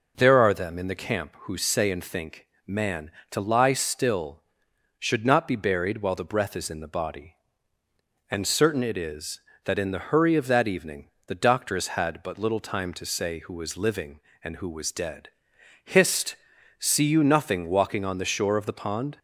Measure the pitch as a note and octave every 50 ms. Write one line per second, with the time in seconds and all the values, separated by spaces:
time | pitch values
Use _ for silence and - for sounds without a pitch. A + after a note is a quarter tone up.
0 | _ _ _ - - C3 C3+ C3 A#2 G#2 F#2+ - F#2 E2 E2 F2 F#2 F#2 F#2+ -
1 | - - A#2 F2+ D#2 - - - - - F#2 F2 - - - B2 G#2 G2+ F#2 F2+
2 | - - - F2+ D#2+ D#2 - - _ _ _ _ _ - G2 G#2+ G#2+ G2+ F2+ D#2+
3 | D#2 E2 _ - - _ - A2+ G2 G#2 A2+ A#2+ B2+ C3+ C3 - - - - -
4 | C3+ B2 G#2+ F2+ D#2 C#2+ C#2+ - _ _ _ _ _ _ _ _ _ _ _ _
5 | - - B2+ A2+ G#2+ B2+ C#3 E3 - - C3+ G#2+ G2 G2+ F#2+ F2 F2 F#2+ A2 A2
6 | G2+ F#2+ F#2 F#2+ F2+ - - G#2+ G2+ - - F2+ - - E2 D#2 D#2 D2 - F2
7 | D#2+ D#2 D2 C#2+ D2 D#2+ _ _ _ _ _ _ _ _ _ _ _ _ _ _
8 | _ _ _ _ _ _ - G2+ F#2+ - - - D3+ E3 D3+ C3 B2 A#2 G#2 F#2
9 | E2+ D#2 D2+ D#2 D#2+ - - - _ _ _ _ _ - F#2+ G2 G2 F#2+ F#2+ F2+
10 | - - - D#3 E3 E3 E3 D#3 B2+ C3 B2 A#2+ A#2 A2 F#2 E2+ D2 D#2+ D2 C#2+
11 | D2 _ _ _ _ - F#2+ F2+ - A#2+ B2 B2+ - - F#2+ F2+ - - - G2
12 | F2 E2 D#2 - _ F#2 F2 G2 G2+ A2 A2+ G#2+ - - - G2 F#2 F2+ E2 -
13 | - - - - F#2+ E2+ E2 D#2+ - - F#2 E2+ D#2+ D2+ - F2 G2 A2+ G#2 G2
14 | D#2 C#2+ C#2+ - _ _ _ _ - F2 D#2+ - G2 F2+ D#2+ D#2 D2+ - - -
15 | F2 D#2+ C#2+ C2+ - - _ _ _ _ _ _ - - - _ _ - - F#3+
16 | F3 - - - - - - _ _ _ _ _ _ _ _ _ - - - -
17 | D3 D3 D#3 D#3+ D3+ C#3 D3+ D3+ - - G2 F2+ E2+ E2 F#2 G2 F#2+ - - G#2+
18 | G2 F#2+ F#2 F#2 F#2 - - - G#2 G2 G#2 G#2+ G2+ A#2 A2+ - - G#2 G2+ A2
19 | C3 D3 D3 _